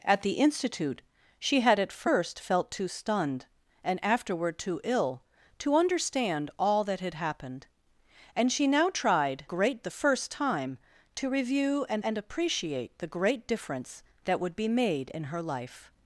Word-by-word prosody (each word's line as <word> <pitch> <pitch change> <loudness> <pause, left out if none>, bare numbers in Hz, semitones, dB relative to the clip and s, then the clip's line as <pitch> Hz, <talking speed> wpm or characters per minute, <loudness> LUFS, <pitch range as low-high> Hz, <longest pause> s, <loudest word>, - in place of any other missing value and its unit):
At 200 0 +5
the 200 -1 0
Institute 280 -3 +1 0.4
she 275 -3 +4
had 230 -4 +7
at 195 - 0
first 170 - 0
felt 180 -2 0
too 195 -3 -3
stunned, 170 - -2 0.4
and 185 0 -1
afterward 190 -7 0
too 180 -4 -4
ill, 130 - 0 0.4
to 290 +1 +2
understand 270 - +2
all 210 +1 +3
that 195 -2 -3
had 180 -2 -5
happened, 150 -5 -6 0.7
and 240 +3 +3
she 285 +3 +3
now 300 +6 +5
tried 150 - +2
great 205 - 0
the - - -7
first 270 -4 +1
time 140 - -2 0.4
to 270 - -2
review 275 +1 +1
and 215 -3 -2
and 220 +1 -1
appreciate 200 - -2
the 175 - -6
great 210 - 0
difference 145 - -5 0.2
that 180 -2 +1
would 180 -2 -3
be 220 0 -2
made 215 - +1
in 160 -1 -7
her 170 +5 -5
life. 125 -6 -8
200 Hz, 160 wpm, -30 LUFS, 165-255 Hz, 0.7 s, had